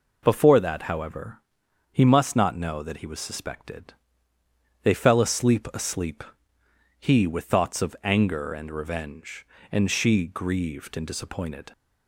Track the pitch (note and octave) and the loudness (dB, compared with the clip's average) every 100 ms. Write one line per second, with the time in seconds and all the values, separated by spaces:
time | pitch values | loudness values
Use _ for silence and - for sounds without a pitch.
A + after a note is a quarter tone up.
0 | _ _ - C#3 D3+ C3 F2+ D2+ - E2 | _ _ 0 6 6 6 4 -6 -6 -6
1 | D#2 C#2+ A2 - _ _ _ _ _ - | -6 -12 -14 -16 _ _ _ _ _ 4
2 | B2+ C#3 C3+ A#2+ F#2+ C2+ E2+ D2+ D2+ D2 | 6 6 2 0 0 -2 -6 -6 -10 -10
3 | D#2+ D#2 - - - C2 - - - _ | -12 -12 -12 -10 -10 -12 -16 -16 -18 _
4 | _ _ _ _ _ _ _ _ G#2+ F#2 | _ _ _ _ _ _ _ _ 0 4
5 | B2+ A#2 A2 - B2 A2+ - A2 - - | 4 4 2 2 2 2 0 -10 -8 -6
6 | E2+ - - _ _ _ _ _ _ _ | -8 -8 -20 _ _ _ _ _ _ _
7 | - C3 F2+ E2 - G2 E2+ - F2 - | 2 2 2 -4 0 0 0 -4 -6 -4
8 | G2+ G2+ G2+ D#2+ D2+ D2+ D#2 D#2 D#2 E2+ | 0 2 2 -2 -8 -10 -10 -10 -6 -8
9 | D2+ D2 - - _ _ - G#2 G2 - | -8 -14 -18 -20 _ _ -4 0 0 2
10 | A#2 G#2+ E2 - F#2 F#2 E2+ C#2 - E2 | 2 2 0 -6 -4 -2 -4 -8 -12 -10
11 | D#2+ F2+ - - E2+ C#2+ - _ _ _ | -8 -10 -10 -8 -8 -10 -18 _ _ _